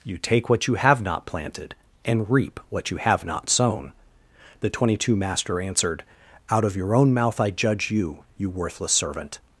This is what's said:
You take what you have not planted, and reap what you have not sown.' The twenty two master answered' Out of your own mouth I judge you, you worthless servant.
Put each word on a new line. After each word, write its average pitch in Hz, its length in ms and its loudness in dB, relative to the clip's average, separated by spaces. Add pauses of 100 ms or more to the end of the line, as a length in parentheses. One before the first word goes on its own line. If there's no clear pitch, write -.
You 92 140 -8
take 113 320 2
what 117 160 4
you 123 100 2
have 131 260 4
not 92 260 -4
planted, - 480 -10 (280)
and 113 260 0
reap 127 300 0 (100)
what - 200 -6
you - 80 -4
have 104 260 2
not - 260 -6
sown.' 71 440 0 (680)
The 104 100 -2
twenty 113 300 2
two 117 140 2
master 95 460 -2
answered' 90 420 -2 (460)
Out 110 160 4
of 98 100 -2
your 95 200 0
own 135 180 6
mouth 120 260 0
I 107 120 2
judge 107 400 -2
you, 90 320 -2 (120)
you 98 140 -4
worthless 87 440 -4
servant. 73 480 -4 (180)